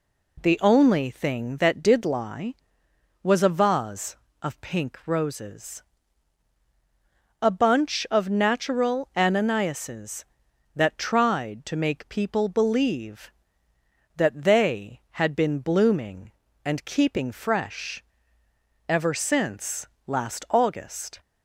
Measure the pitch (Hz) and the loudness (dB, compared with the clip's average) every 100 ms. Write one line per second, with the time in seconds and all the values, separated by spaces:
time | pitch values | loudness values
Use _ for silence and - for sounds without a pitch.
0 | _ _ _ - 170 165 202 247 277 170 | _ _ _ -2 0 2 4 6 6 4
1 | 127 - 151 123 120 139 165 - 190 247 | -2 -4 -4 -4 -6 0 0 2 2 2
2 | 196 127 110 110 214 - _ _ _ _ | 2 -4 -6 -8 -10 -12 _ _ _ _
3 | _ _ 180 190 196 165 202 165 110 98 | _ _ 2 4 4 4 4 2 -2 -10
4 | - - _ _ 151 - - 185 135 - | -12 -14 _ _ -8 -8 -6 -4 -4 -8
5 | - 165 151 - 104 107 - - _ _ | -4 -2 -2 -6 -14 -16 -16 -18 _ _
6 | _ _ _ _ _ _ _ _ _ _ | _ _ _ _ _ _ _ _ _ _
7 | _ _ _ _ 226 185 226 254 302 - | _ _ _ _ 0 4 4 4 2 -4
8 | - 220 190 202 208 240 - 247 240 254 | 0 0 2 2 2 0 -2 0 0 -2
9 | 277 180 185 196 220 220 185 143 - 113 | -4 0 2 2 0 0 -2 -4 -10 -12
10 | 104 - - _ _ _ _ - 156 - | -12 -14 -16 _ _ _ _ 0 0 0
11 | - 226 233 170 117 107 - 156 156 147 | 0 2 2 0 -4 -10 -6 -2 -2 -4
12 | - - 202 214 214 202 220 233 269 143 | -6 -6 -2 -2 0 0 2 2 0 -2
13 | 110 107 - _ _ _ _ _ _ _ | -8 -16 -20 _ _ _ _ _ _ _
14 | _ - 160 147 160 220 202 107 101 - | _ 0 0 2 4 4 4 -2 -10 -20
15 | _ - 160 147 156 147 147 175 226 185 | _ -2 -2 2 0 0 0 4 4 2
16 | 107 92 107 _ _ _ 147 151 - - | -4 -12 -18 _ _ _ -4 -4 -4 -2
17 | 285 - 127 - - 214 - - - - | 0 0 -6 -6 -2 -2 -4 -10 -12 -12
18 | _ _ _ _ _ _ _ _ - 165 | _ _ _ _ _ _ _ _ -2 0
19 | 165 147 - 285 165 101 - - - _ | 0 -2 0 0 0 -6 -10 -10 -12 _
20 | - 135 120 - - 233 233 131 76 - | -6 -4 -4 -10 -2 0 0 -2 -14 -14
21 | - - _ _ | -14 -16 _ _